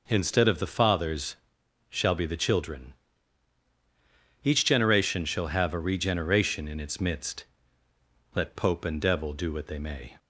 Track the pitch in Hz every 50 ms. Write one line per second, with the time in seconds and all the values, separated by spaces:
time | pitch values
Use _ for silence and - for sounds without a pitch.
0 | _ - 117 101 87 - - 120 117 110 95 80 92 87 - - 117 110 101 82
1 | 85 80 80 78 76 - - _ _ _ _ _ _ _ _ _ _ _ - -
2 | - 98 90 82 87 78 82 80 - - 110 90 78 - 76 65 64 64 - _
3 | _ _ _ _ _ _ _ _ _ _ _ _ _ _ _ _ _ _ _ _
4 | _ _ _ _ _ _ _ _ - 139 147 - - - 143 123 113 110 107 101
5 | 95 - - 95 82 78 - 98 87 78 78 92 90 85 87 85 82 90 95 90
6 | 87 95 90 87 80 82 95 107 101 - - - 76 76 76 76 76 76 - -
7 | 95 90 82 78 - - - - - _ _ _ _ _ _ _ _ _ _ _
8 | _ _ _ _ _ _ - - 85 - _ - - 95 85 - - 85 78 76
9 | 76 92 92 78 76 76 76 73 90 82 76 76 71 - 76 73 76 76 71 65
10 | 64 64 - - _